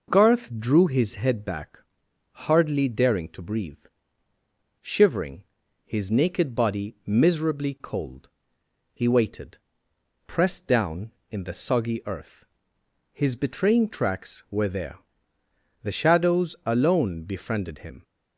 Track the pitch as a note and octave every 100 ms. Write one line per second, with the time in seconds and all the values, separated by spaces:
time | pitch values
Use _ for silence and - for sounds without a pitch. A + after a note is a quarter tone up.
0 | _ F#3+ A3 A#3+ - A2+ A#2 D3+ F3+ C3
1 | A2 G2 B2 A2+ G2+ D#2+ D#2 - _ _
2 | _ _ _ - - D#3+ D3+ C#3+ C#3 A2
3 | B2 G2+ E2 - F2 A2 E2+ D2 _ _
4 | _ _ _ _ _ _ _ _ - -
5 | G3+ A2+ D2+ D#2 _ _ _ _ _ G#2+
6 | G2 A2 F3+ F3+ D3+ A#2 A2+ G2+ G2+ -
7 | - G#2+ E3 D#3+ D#3+ C#3+ C#3+ C3+ - G2+
8 | D2 C2 _ _ _ _ _ _ _ _
9 | A#2+ B2 A2 - D2 - _ _ _ _
10 | _ _ - - F3+ - - A#2+ F#2 E2
11 | A2 _ _ G#2 F2+ - - B2 A2+ A2+
12 | - F2 - _ _ _ _ _ _ _
13 | _ - C#3+ A#2+ B2+ - G3 A#3 A3 -
14 | A2 F#2+ - - _ G2+ G#2 F#2 D2+ -
15 | _ _ _ _ _ _ _ _ G#2+ -
16 | D#3 E3+ F3 F3 E3+ - - A#2 D3 F3+
17 | A2 E2 E2 F#2+ - A2 F2 D#2 E2+ B1+
18 | _ _ _